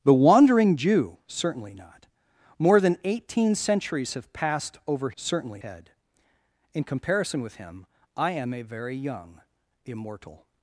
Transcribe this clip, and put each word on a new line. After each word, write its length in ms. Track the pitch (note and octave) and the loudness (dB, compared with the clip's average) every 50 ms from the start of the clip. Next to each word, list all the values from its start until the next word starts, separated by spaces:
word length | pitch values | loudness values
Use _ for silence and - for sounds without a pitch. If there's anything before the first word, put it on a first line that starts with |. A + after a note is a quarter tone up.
| _ | _
The 120 | C#3 C#3 | 6 6
Wandering 600 | B2+ C3+ D#3 F#3+ B3 D4 C4 B3 A3+ A3 G3+ F3 | 6 8 6 8 8 8 8 6 4 4 4 2
Jew? 420 | B2+ C3 F#3 A3 F3+ A#2+ E2+ F2 _ _ | 2 2 2 2 2 0 -2 -8 _ _
certainly 480 | - - - - C3 A2 B2+ G#2+ G2+ G2 | -14 -10 -6 -6 -6 -6 -8 -14 -14 -16
not. 320 | F#2+ F2+ E2+ - _ _ _ _ _ _ _ _ _ _ _ _ | -18 -20 -20 -20 _ _ _ _ _ _ _ _ _ _ _ _
More 240 | _ D#3 E3+ G#3 G#3 | _ 4 6 6 6
than 160 | F#3+ F3 F3 - - | 6 4 0 0 -4
eighteen 500 | F#3+ G#3+ A#3 _ - - A#3 A3+ A3 G#3+ | -6 -6 -6 _ -6 -2 0 2 2 0
centuries 640 | - - - G#3 G3 - - E3+ C#3+ B2+ - - | 0 0 0 -2 -2 -2 -4 -6 -6 -6 -6 -10
have 180 | C3 - _ _ | -12 -12 _ _
passed 460 | - D#3+ D3+ D3+ D3 - - - - _ | -6 -4 -4 -4 -4 -6 -10 -16 -12 _
over 240 | - D3 C3 C3+ B2+ - | -6 -4 -4 -4 -8 -8
certainly 480 | - - - F3 E3+ C3+ A#2+ G#2 | -8 -6 -4 -4 -4 -6 -10 -14
head. 320 | G2+ - G#2+ F#2 E2+ E2+ _ _ _ _ _ _ _ _ _ _ _ _ _ _ _ _ _ | -14 -16 -16 -16 -18 -20 _ _ _ _ _ _ _ _ _ _ _ _ _ _ _ _ _
In 140 | _ D#3+ C#3 | _ -8 -6
comparison 560 | - C#3 C3 - - F#3 G#3 F#3 - - C#3+ | -6 -8 -8 -4 -4 -4 -2 -4 -4 -6 -8
with 140 | A#2+ A2 - | -8 -10 -14
him, 320 | - G2 E2+ E2+ F#2+ F#2 _ _ _ _ _ _ | -16 -18 -18 -18 -20 -20 _ _ _ _ _ _
I 160 | - D3+ F3 | -6 -6 -4
am 220 | F3+ D#3 B2+ B2 B2 | -4 -6 -6 -8 -8
a 80 | B2 | -10
very 340 | A#2 A2 A#2 A2+ A#2+ B2 C3 | -10 -12 -12 -12 -10 -10 -10
young 460 | C3+ C#3 C#3+ B2 F#2+ E2+ E2+ E2+ D#2+ _ _ _ _ _ _ _ _ _ | -8 -10 -10 -10 -10 -16 -20 -20 -20 _ _ _ _ _ _ _ _ _
Immortal. 600 | C3+ A#2+ A2 A2 G#2+ G#2 G2 - E2 D#2 - _ _ _ _ | -14 -14 -12 -12 -14 -14 -16 -18 -20 -20 -20 _ _ _ _